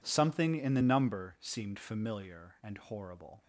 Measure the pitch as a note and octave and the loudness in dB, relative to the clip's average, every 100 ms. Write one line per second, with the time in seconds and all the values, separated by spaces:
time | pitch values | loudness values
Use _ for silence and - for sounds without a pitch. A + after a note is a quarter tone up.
0 | - - D#3 D#3 D#3+ D#3+ C#3 C3 B2+ C3+ | 0 2 4 4 0 2 2 4 6 6
1 | B2+ G2 F#2 - - - G#2 G2 - A2 | 4 0 -8 -12 -8 -6 -6 -8 -6 -4
2 | A2 G#2+ F#2+ E2+ E2+ - G#2+ G2 - A2 | -2 -4 -8 -14 -18 -16 -12 -12 -10 -10
3 | F#2+ F2+ E2 G#2+ | -10 -12 -16 -18